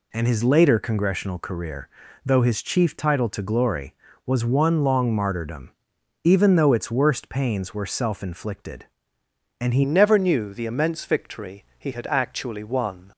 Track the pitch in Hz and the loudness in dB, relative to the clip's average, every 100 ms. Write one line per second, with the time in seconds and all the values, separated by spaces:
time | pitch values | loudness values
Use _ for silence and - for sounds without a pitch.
0 | _ 110 117 110 120 147 165 110 - 107 | _ -2 0 2 4 6 6 4 2 -2
1 | 101 92 101 90 - 87 85 69 - _ | 0 -2 -4 -6 -6 -6 -6 -8 -12 _
2 | - - 131 131 123 110 - 180 175 - | -20 -12 0 4 4 0 -2 0 0 0
3 | 151 143 117 - 98 113 123 80 71 _ | -2 0 0 -4 -2 0 0 -2 -6 _
4 | - _ - 131 117 131 160 165 139 131 | -20 _ -4 -2 0 2 2 2 2 2
5 | 123 107 101 90 78 76 65 _ _ _ | 0 0 -2 -4 -6 -10 -14 _ _ _
6 | _ _ 165 185 202 180 151 117 - 117 | _ _ 2 4 4 4 4 2 0 0
7 | 147 131 - 135 131 101 92 104 98 - | 0 0 -6 -4 -2 -2 -4 -6 -6 -4
8 | 117 101 95 85 110 98 - 65 - _ | -4 -4 -8 -8 -8 -8 -12 -16 -18 _
9 | _ _ _ _ _ _ 123 123 139 165 | _ _ _ _ _ _ -2 0 2 4
10 | 208 214 185 139 104 98 113 123 160 165 | 4 4 2 0 -2 -6 -6 -2 -2 -4
11 | - 156 - - 98 98 _ _ 143 120 | -2 -4 -4 -12 -12 -14 _ _ -8 -8
12 | 117 143 123 - 127 104 107 127 110 90 | -2 -2 -2 -6 -8 -8 -4 -2 -4 -6
13 | 95 | -20